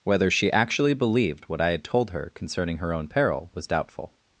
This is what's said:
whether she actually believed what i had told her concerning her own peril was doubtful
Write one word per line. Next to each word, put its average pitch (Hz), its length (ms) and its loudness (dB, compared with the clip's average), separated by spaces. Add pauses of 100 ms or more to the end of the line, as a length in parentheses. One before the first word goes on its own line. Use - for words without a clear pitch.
whether 95 280 4
she - 200 2
actually 139 440 2
believed 113 500 0
what 82 160 -4
i 87 100 2
had 85 120 -2
told 123 260 0
her 78 240 -8
concerning 85 440 -4
her 85 160 -4
own 78 140 -4
peril 85 460 -2
was 90 140 -10
doubtful - 460 -4 (280)